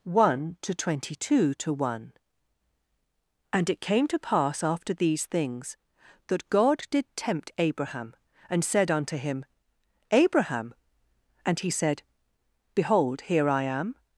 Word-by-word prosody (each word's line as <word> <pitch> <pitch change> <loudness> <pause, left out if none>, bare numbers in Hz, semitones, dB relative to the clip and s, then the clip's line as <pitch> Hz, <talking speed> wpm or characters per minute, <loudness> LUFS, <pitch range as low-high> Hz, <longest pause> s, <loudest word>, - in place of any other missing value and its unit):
One 175 - +3
to 195 - -2
twenty 155 -4 -4
two 265 - +4
to 155 +2 -3
one 125 -6 -4 1.4
And 190 -2 +2
it - - -1
came 225 +9 +2
to 335 - 0
pass 145 - 0
after 170 +4 -1
these 160 -3 +1
things, 130 -8 -4 0.5
that 185 -2 -3
God 255 +9 +4
did 285 -2 +1
tempt 155 - -4
Abraham, 145 -7 -2 0.3
and 175 -2 +1
said 195 0 +3
unto 155 -1 0
him, 135 -1 -5 0.6
Abraham: 215 - +3 0.7
and 175 -2 +1
he 185 - -2
said, 155 -3 0 0.7
Behold, 130 +2 +2
here 160 -6 +3
I 135 -1 +2
am. 135 - -3
160 Hz, 130 wpm, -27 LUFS, 140-195 Hz, 1.4 s, two